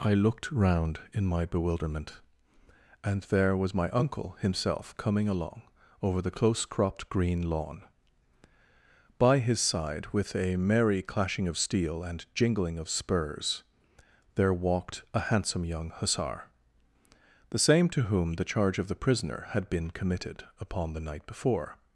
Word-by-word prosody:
I 105 -2 +4
looked 110 +6 +2
round 85 - +2
in 100 -3 0
my 85 -1 0
bewilderment, 80 -3 -3 0.8
and 100 0 -1
there 95 0 +3
was 95 0 -1
my 85 -2 +2
uncle 125 - -1
himself 95 -4 -1
coming 105 0 +1
along 90 -5 -4 0.4
over 90 -2 0
the 90 -1 -3
close 115 +2 +2
cropped 100 -3 -1
green 90 -2 0
lawn. 80 -1 -4 1.4
By 125 +3 +8
his 120 -4 +2
side, 75 -3 +1
with 100 -2 -2
a 90 -1 0
merry 100 0 +4
clashing 95 -1 -1
of 85 - -4
steel 85 -2 0
and 85 -2 -8
jingling 100 -9 +1
of 80 - -9
spurs, 80 -5 -1 0.7
there 95 -1 +4
walked 90 0 -2
a - - -1
handsome 90 -1 +1
young 80 0 -6
hussar - - -1 1.0
the - - -1
same 165 +3 +8
to 150 -5 +1
whom 90 -7 +1
the 90 - -2
charge 100 -2 +1
of 100 - -2
the 90 - -4
prisoner 125 +4 0
had 100 -3 -2
been 85 -2 -3
committed 90 0 -5
upon 80 -2 -6
the 80 0 -7
night 75 -1 -10
before. - - -2
95 Hz, 150 wpm, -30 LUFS, 85-105 Hz, 1.4 s, By